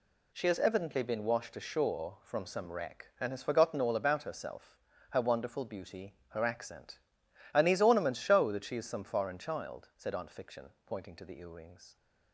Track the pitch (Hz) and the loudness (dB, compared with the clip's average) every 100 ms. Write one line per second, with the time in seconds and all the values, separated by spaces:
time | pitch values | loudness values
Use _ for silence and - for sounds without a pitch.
0 | _ _ _ - 180 170 220 220 165 135 | _ _ _ 0 2 4 4 2 0 -2
1 | 123 110 104 117 - 107 - 156 131 80 | 0 -2 2 0 0 -10 -4 0 0 0
2 | 82 - - 113 92 110 87 85 85 - | -6 -10 -8 -6 -4 -8 -6 -6 -8 -10
3 | - _ 123 131 - 151 160 147 120 113 | -20 _ -6 -4 2 4 4 4 0 2
4 | 139 147 - - - - - _ _ _ | 0 0 -4 -8 -10 -10 -18 _ _ _
5 | _ 131 120 117 120 - 123 101 92 92 | _ 0 2 0 0 -6 -6 -8 -10 -12
6 | 98 _ _ 110 117 120 - 80 - - | -12 _ _ -2 -2 -2 -12 -14 -16 -20
7 | _ _ _ _ - 147 165 185 208 233 | _ _ _ _ 2 4 6 6 6 6
8 | 156 120 - 202 127 101 - 120 - 110 | 4 -2 4 6 6 0 -4 -6 -6 -8
9 | 95 107 98 92 - 156 73 62 - _ | -2 -2 -2 -6 -6 -6 -6 -12 -16 _
10 | - 92 85 - - - 69 _ _ 101 | -6 -6 -8 -14 -14 -14 -16 _ _ -10
11 | 92 85 87 73 87 82 82 90 - _ | -10 -16 -14 -12 -12 -12 -16 -18 -20 _
12 | _ _ _ | _ _ _